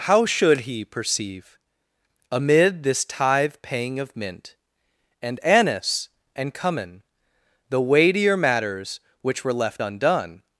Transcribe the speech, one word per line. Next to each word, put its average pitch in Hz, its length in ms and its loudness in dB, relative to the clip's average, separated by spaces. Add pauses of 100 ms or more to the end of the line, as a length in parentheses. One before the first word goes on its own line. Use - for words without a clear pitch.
How 214 180 4
should 156 360 2
he 113 220 -8
perceive, 98 760 -8 (720)
amid 156 500 2
this 135 240 -2
tithe 139 560 0
paying 127 380 -6
of 135 180 -12
mint, 95 380 -12 (680)
and 123 220 -8
anise, 170 680 2 (260)
and 135 200 -8
cummin, 101 480 -6 (680)
the 131 120 0
weightier 180 540 4
matters 110 640 -2 (220)
which 131 220 -4
were 127 100 -2
left 117 280 -4
undone? 101 640 -2 (180)